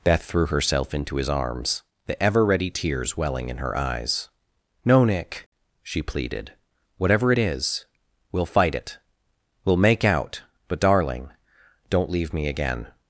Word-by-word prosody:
Beth - - +4
threw 85 -1 0
herself 70 -3 +1
into 70 -2 -4
his 70 +1 -2
arms, 65 -4 -1 0.2
the - - -5
ever 105 +3 +5
ready 95 -3 +2
tears 70 -9 -2
welling 65 -6 -4
in 60 - -8
her - - -4
eyes. 65 -3 -2 0.5
"No, 130 +1 +7
Nick," 95 -7 -3 0.4
she - - -4
pleaded. - - -7 0.4
"Whatever 105 +7 +4
it 125 - +5
is, 75 - 0 0.4
we'll 90 -1 -1
fight - - +3
it. - - -8 0.7
We'll 90 -2 +3
make 110 +4 +5
out, 95 - +1 0.3
but - - -4
darling, 80 -9 +2 0.6
don't 90 -1 +1
leave 85 -3 -3
me 75 -2 -3
again!" 65 -4 -3
80 Hz, 150 wpm, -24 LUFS, 70-95 Hz, 0.7 s, No